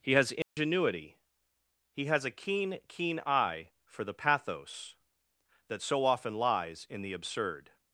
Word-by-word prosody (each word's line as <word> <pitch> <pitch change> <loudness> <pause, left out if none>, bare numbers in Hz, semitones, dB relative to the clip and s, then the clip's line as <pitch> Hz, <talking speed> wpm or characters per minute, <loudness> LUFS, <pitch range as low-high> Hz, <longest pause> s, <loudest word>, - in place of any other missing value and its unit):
He 135 - +3
has 135 -3 +7
ingenuity. 150 - 0 0.8
He 140 - -3
has 150 -2 +3
a 130 - -1
keen 195 +5 -2
keen 170 -2 -2
eye 110 - +2 0.2
for - - -7
the - - -8
pathos 145 - 0 0.7
that - - -6
so 135 -2 +2
often 125 -4 +2
lies 85 -8 0
in 100 - -9
the 100 -1 -6
absurd. 90 -2 -4
135 Hz, 145 wpm, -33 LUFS, 100-155 Hz, 0.8 s, has